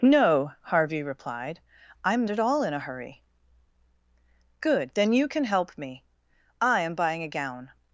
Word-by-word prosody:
"No," 160 - +6
Harvey 160 -3 +1
replied, 135 +2 -8 0.4
"I'm 235 +1 +2
at 205 +2 -3
all 270 +6 +2
in 155 - -2
a 145 - -3
hurry." 130 - -11 1.4
"Good, 130 - +1
then 210 +3 +3
you 270 +4 +5
can 300 +1 -1
help 190 -6 -1
me. 135 -2 -11 0.6
I - - +4
am 165 0 -3
buying 165 -1 -1
a 160 - -6
gown." 135 -4 -7
160 Hz, 150 wpm, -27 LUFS, 140-220 Hz, 1.4 s, No